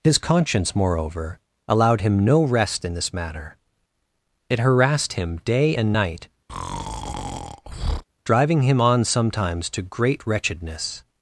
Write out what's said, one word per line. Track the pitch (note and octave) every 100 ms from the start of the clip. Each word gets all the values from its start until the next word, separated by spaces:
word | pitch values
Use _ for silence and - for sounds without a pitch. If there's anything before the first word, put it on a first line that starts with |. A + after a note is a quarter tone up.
His | D#3 D3
conscience, | - E3+ D#3 G#2+ F2
moreover, | G2+ F#2 E2+ D#2 E2 D#2+ - _ _ -
allowed | A2 A2+ A2+
him | G#2+ G2+
no | G2+ D#3
rest | D3 A#2+ G#2 -
in | F2
this | F2 -
matter: | F#2 E2 D2+ D#2 - _ _ _ _ _ _ _ _ _
it | A#2+
harassed | B2 B2+ C3 D3 -
him | - E2+ E2+
day | - B2 D3+
and | D3+ A2
night, | G#2+ F#2+ E2 - _ _ G1+ G1+ G1+ - G#1+ G#1+ - - - - - - - - - - _
driving | - A2+ D3+ E3
him | B2+ C3+
on | A#2+ B2
sometimes | A2+ B2 A2+ G#2+ F2+ E2+ E2+
to | -
great | F#2 - A#2+ D3 -
wretchedness. | G#2+ - E2 E2 D#2+ - - _ _